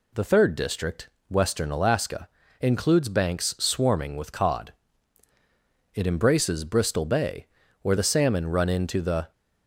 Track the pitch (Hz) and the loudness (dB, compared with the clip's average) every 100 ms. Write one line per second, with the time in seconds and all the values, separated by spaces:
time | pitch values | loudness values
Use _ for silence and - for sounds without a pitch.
0 | _ - 101 202 170 78 65 - 80 - | _ -6 2 4 4 0 -6 -4 -6 -8
1 | - _ _ 95 95 - 76 73 101 113 | -20 _ _ 0 0 0 -4 0 2 2
2 | - - - _ _ _ 127 120 - 170 | -2 -10 -14 _ _ _ 0 0 4 2
3 | 131 101 90 87 - - - - 131 95 | 2 0 0 0 -4 -4 -4 0 2 2
4 | 71 71 76 - 92 60 - _ _ _ | -2 -8 -10 0 0 0 -8 _ _ _
5 | _ _ _ _ _ _ _ _ _ - | _ _ _ _ _ _ _ _ _ -4
6 | 92 85 117 156 - 82 78 113 113 - | -2 2 2 2 0 -4 0 0 0 -2
7 | 78 135 147 50 - _ _ _ 98 98 | -2 -2 -2 -8 -16 _ _ _ 0 0
8 | 95 156 143 92 82 87 90 90 90 95 | 2 2 2 0 0 0 2 0 -2 -2
9 | 87 82 80 _ _ _ | -2 -4 -4 _ _ _